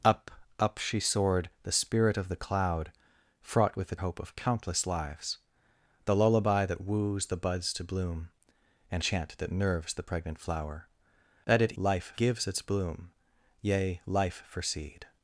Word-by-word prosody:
Up, - - +5 0.3
up 105 0 +2
she 110 - 0
soared, 95 -3 +3
the - - -7
spirit 110 -2 +4
of 100 -2 -2
the 90 - -4
cloud, 90 -4 -1 0.5
Fraught - - +3
with 95 -2 -5
the - - -4
hope 90 -3 -5
of - - -11
countless 105 -8 0
lives, 80 -4 -3 0.7
The 100 -2 +3
lullaby 105 -2 +5
that 85 0 -4
woos 100 0 0
the 90 - -3
buds 90 +1 -1
to 90 - -5
bloom, 85 -3 -4 0.6
And 90 -2 -2
chant - - -1
that - - -5
nerves 90 -3 0
the - - -7
pregnant 80 -2 -6
flower, 80 -1 -6 0.6
That 115 0 +7
it 115 - +2
life 95 -1 0
gives 115 -1 +2
its 95 - -1
bloom, 85 -3 -3 0.5
yea 95 -3 0
life 95 -1 0
for - - -8
seed! 75 0 -4
95 Hz, 160 wpm, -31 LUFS, 85-100 Hz, 0.7 s, That